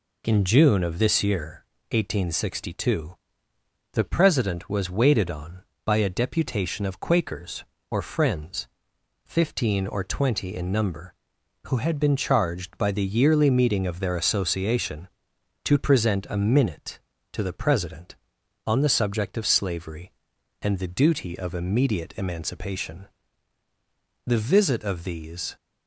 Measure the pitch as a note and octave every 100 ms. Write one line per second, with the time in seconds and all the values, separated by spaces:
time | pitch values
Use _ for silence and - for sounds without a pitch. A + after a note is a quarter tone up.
0 | _ _ - G#2+ F2+ A#2 D#3+ G2 F2 E2+
1 | G#2+ - G2+ F#2+ D2+ - _ _ _ A#2
2 | G2+ G#2 F2 - G2+ - - - B2+ F#2
3 | D#2 - _ _ _ _ _ _ _ -
4 | G#2 - F#3+ C#3 G2+ F2 - G#2 F2+ F#2
5 | C3+ C3 F2+ D2+ D#2 F2+ _ _ - G#2+
6 | G2+ F2+ B2 - D#3 G#2+ F2+ - G2 F#2+
7 | - F3 - D2+ E2 - - _ _ G#2+
8 | - - D3 E2 D#2 - - _ _ _
9 | _ _ _ - E3 - A2+ G2 F#2+ G2+
10 | F#2+ - C#3 A2 F#2 - F2+ G#2 G#2 E2+
11 | F2+ _ _ _ _ _ - B2 C#3+ D3+
12 | D3 C#3 - C3 F2 F2+ F2+ - G2+ G2+
13 | G2 G#2+ C#3+ D#3 D3 B2+ B2 G2+ F#2 F2
14 | F#2 F2 - G#2 F#2 F#2+ G2 A#2+ - D#2
15 | F2+ _ _ _ _ _ - C#3+ - C3
16 | A2 G2 - G2+ G#2 C#3 G#2+ D2+ - -
17 | _ _ _ - F#2+ - - B2 E2+ D#2+
18 | F2 - _ _ _ _ - A#2+ C#3+ -
19 | G#2 G#2 G2+ - - - F#2+ E2+ E2 D#2
20 | F2 _ _ _ _ _ G#2 F#2+ F2+ F2
21 | D3+ D#3+ - - F2 F2 F2+ G#2+ C3+ G2
22 | E2 - F#2+ E2+ E2 - G2 F#2+ - F2
23 | F#2 _ _ _ _ _ _ _ _ _
24 | _ _ - A#2 A2 G3 F3+ A#2+ G#2 F2+
25 | F2 E2+ D#2+ E2+ - - _ _